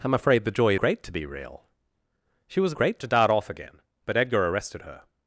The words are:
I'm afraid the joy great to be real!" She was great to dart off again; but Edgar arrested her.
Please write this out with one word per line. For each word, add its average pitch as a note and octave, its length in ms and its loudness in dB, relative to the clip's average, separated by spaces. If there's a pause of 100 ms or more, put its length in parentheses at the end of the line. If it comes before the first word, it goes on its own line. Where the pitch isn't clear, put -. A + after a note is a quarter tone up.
I'm C3 120 2
afraid A#2+ 300 2
the A2+ 60 -2
joy G#2+ 240 4
great A#2 300 0
to - 80 -14
be D#2+ 120 -6
real!" C#2 380 -14 (880)
She - 100 -2
was F#3 140 0
great D#3+ 300 -2
to B2+ 60 -10
dart A2+ 220 4
off G#2+ 180 2
again; - 320 -16 (280)
but A2+ 100 0
Edgar A#2 300 2
arrested F2 340 -4
her. - 220 -18 (220)